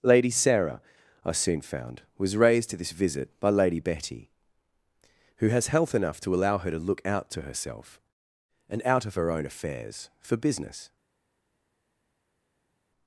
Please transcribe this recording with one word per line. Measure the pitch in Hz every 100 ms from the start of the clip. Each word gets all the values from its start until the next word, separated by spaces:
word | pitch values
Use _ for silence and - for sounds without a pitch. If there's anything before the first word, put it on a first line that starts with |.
Lady | 123 123 123
Sarah, | 117 135 113 82 60 _ _ _ _
I | -
soon | 85 - 80
found, | - 71 60 62 - -
was | 95
raised | 104 117 117 113
to | 87
this | 82
visit | 82 95 69 64 _
by | 101
Lady | 101 92 82
Betty; | 87 76 - 58 55 _ _ _ _ _ _ _ _ _ _ _
who | 110
has | 120 -
health | 156 165
enough | 113 87 71
to | 95
allow | 90 98 101
her | 87
to | 80
look | 87 95
out | 95 101 -
to | -
herself, | 69 - - 55 - - _ _ _ _ _ _ _
and | 107
out | 127 127
of | 110
her | 95 82
own | 80
affairs, | 69 - 80 65 53 - - _
for | - 117
business. | 147 117 55 - - _ _ _ _ _ _ _ _ _ _ _ _ _ _ _ _ _ _ _ _ _